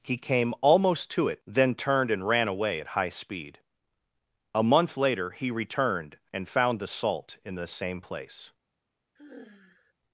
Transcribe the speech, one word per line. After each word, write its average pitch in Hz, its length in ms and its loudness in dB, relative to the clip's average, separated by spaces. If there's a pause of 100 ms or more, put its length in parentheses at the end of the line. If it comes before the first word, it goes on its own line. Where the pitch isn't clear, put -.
He 127 140 -4
came 120 440 0
almost 175 500 4
to 156 160 0
it, 82 180 -4
then 127 300 4
turned 135 340 2
and 98 180 0
ran 117 200 2
away 98 320 -2
at 73 80 -10
high 95 220 -2
speed. 82 500 -10 (960)
A 113 100 2
month 147 340 4
later 117 320 0
he 127 220 -6
returned 107 680 -2 (160)
and 95 160 -6
found 123 300 2
the 98 80 -6
salt - 580 -4
in 95 100 -8
the 87 120 -6
same 90 340 -6
place. - 540 -14 (1600)